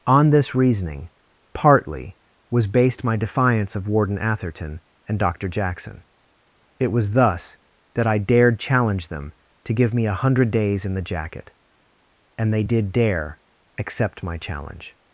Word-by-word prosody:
On 145 +4 +6
this 145 -3 +4
reasoning, 95 - 0 0.4
partly, 65 - +3 0.3
was 120 -2 +2
based 125 +5 +2
my 115 -2 0
defiance 110 -1 +1
of 100 -1 -6
Warden 105 -1 0
Atherton 90 -6 -5 0.3
and 105 0 -3
Doctor 90 0 -1
Jackson. 90 -1 -5 0.8
It - - 0
was 110 -4 0
thus 115 -9 +2 0.4
that 115 -1 0
I 110 -1 +2
dared 120 +2 +4
challenge 110 - 0
them 75 -2 -10 0.3
to - - -3
give 120 0 +2
me 115 -2 +1
a 105 - -1
hundred 130 +3 +2
days 105 -2 0
in 95 -1 -4
the 95 - -4
jacket. 85 -3 -9 0.8
And 110 -1 -1
they 110 0 0
did 105 -3 -1
dare 85 -10 0 0.4
accept - - -2
my 85 -2 -6
challenge. - - -11
105 Hz, 150 wpm, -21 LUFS, 95-120 Hz, 0.8 s, On